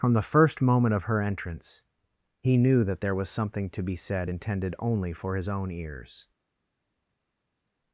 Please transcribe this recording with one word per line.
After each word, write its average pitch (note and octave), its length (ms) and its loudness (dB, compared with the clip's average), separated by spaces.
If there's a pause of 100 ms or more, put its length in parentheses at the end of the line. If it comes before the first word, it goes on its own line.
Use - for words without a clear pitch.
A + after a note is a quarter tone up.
From B2 120 4
the G#2+ 100 4
first D3+ 400 4
moment B2 320 4
of G2 80 -2
her A2 180 0
entrance F2+ 640 -6 (560)
he C3 180 2
knew B2 260 6
that F#2 180 -2
there G2 120 0
was F#2+ 160 -2
something G#2 400 -4
to - 140 -6
be F#2 120 -2
said F2+ 360 -4
intended F#2 500 -4
only G#2 340 0
for F#2+ 240 -4
his F#2 140 -4
own F#2+ 220 -4
ears. D#2 560 -12 (1700)